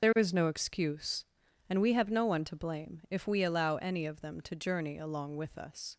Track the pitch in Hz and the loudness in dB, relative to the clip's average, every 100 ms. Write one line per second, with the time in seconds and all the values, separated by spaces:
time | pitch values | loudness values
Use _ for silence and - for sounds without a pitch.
0 | 220 226 196 180 165 151 - - 160 151 | 6 6 4 4 4 2 -4 0 -2 -2
1 | - - - _ _ _ _ 190 220 240 | -6 -6 -8 _ _ _ _ 2 4 4
2 | 208 226 226 165 156 156 165 156 156 165 | 2 2 2 0 -2 -6 -6 -6 -8 -14
3 | - 185 - 202 180 170 160 156 185 180 | -6 -4 0 2 2 2 2 0 -2 -2
4 | 156 151 156 160 - 160 185 180 156 147 | -4 -6 -10 -10 -10 -6 -2 -2 -2 -6
5 | 156 151 143 147 156 - - - - | -6 -6 -6 -6 -8 -8 -14 -12 -12